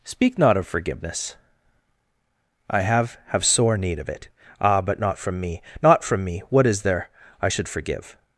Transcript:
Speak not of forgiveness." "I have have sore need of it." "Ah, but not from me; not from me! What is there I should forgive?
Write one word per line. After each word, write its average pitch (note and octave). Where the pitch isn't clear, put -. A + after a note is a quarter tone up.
Speak -
not A#2+
of F2+
forgiveness." -
"I G2+
have A#2
have G2
sore A2+
need F2
of C#2+
it." -
"Ah, G2
but F#2+
not G2
from F#2
me; F2
not D#3
from G2
me! F2+
What C3
is G#2
there F#2
I G2
should F#2+
forgive? -